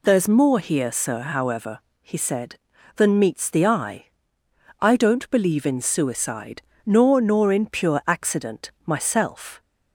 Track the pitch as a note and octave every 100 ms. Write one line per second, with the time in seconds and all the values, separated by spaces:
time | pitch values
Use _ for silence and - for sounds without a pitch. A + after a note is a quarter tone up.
0 | - F#3+ G3 A3 C#4+ A#3+ - D3 B2 -
1 | - A#2 C3+ C#3 B2+ A2+ A2 G#2+ _ _
2 | _ E3 - B2+ B2 - _ _ - -
3 | G#3 G3+ F#3+ - - D#3+ F#3+ A3 G#2 G2+
4 | _ _ _ _ _ _ _ _ G#3 B3
5 | G#3+ B3 - B3+ F#3 D3+ C#3+ B2+ - -
6 | C#3 A2+ - A2 G#2+ A#2+ _ _ - G#3
7 | B3+ C4+ G#3+ G#3+ G#3 G3 G#3+ - E3+ C#3+
8 | - E3+ - D#3 A#2 G#2+ - _ - D3+
9 | - A3+ G3 - - - _ _ _